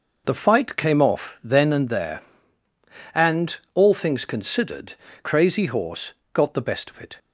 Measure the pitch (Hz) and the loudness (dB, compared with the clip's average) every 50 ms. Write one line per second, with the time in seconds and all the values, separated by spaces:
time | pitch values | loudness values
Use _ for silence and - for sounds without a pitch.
0 | _ _ _ _ _ - 131 - - 208 214 254 254 - - - - 160 151 147 | _ _ _ _ _ -4 -4 2 2 4 4 4 2 -2 -8 -4 0 2 4 4
1 | 143 120 - - - - - _ - 113 127 139 147 151 147 143 139 117 117 98 | 4 4 2 -2 -6 -16 -18 _ -6 2 2 4 4 4 2 0 0 -2 -2 -4
2 | 85 78 76 - - _ _ _ _ _ _ _ _ _ _ _ _ _ - - | -4 -6 -8 -10 -14 _ _ _ _ _ _ _ _ _ _ _ _ _ -20 -20
3 | - - - 160 165 165 160 165 170 165 - - _ _ _ 175 196 208 190 - | -20 -6 0 2 2 2 2 0 -2 -4 -6 -12 _ _ _ 4 4 4 4 2
4 | - 165 139 120 - - - 113 98 - - - 226 - 73 69 - - - _ | 0 -4 -4 -4 -6 -6 -8 -6 -6 -4 -2 -2 -2 -4 -6 -12 -12 -16 -20 _
5 | - - - - _ - - 151 175 185 175 214 196 135 120 113 85 82 85 - | -20 -20 -20 -14 _ -2 2 2 2 2 2 0 -2 -2 -2 -4 -4 -6 -8 -10
6 | - - _ _ _ _ _ - 147 - _ 139 110 - 95 - - - - - | -12 -14 _ _ _ _ _ 0 0 0 _ -6 -4 -4 -6 -6 -8 -14 -16 -20
7 | - - - - _ _ | -20 -20 -20 -20 _ _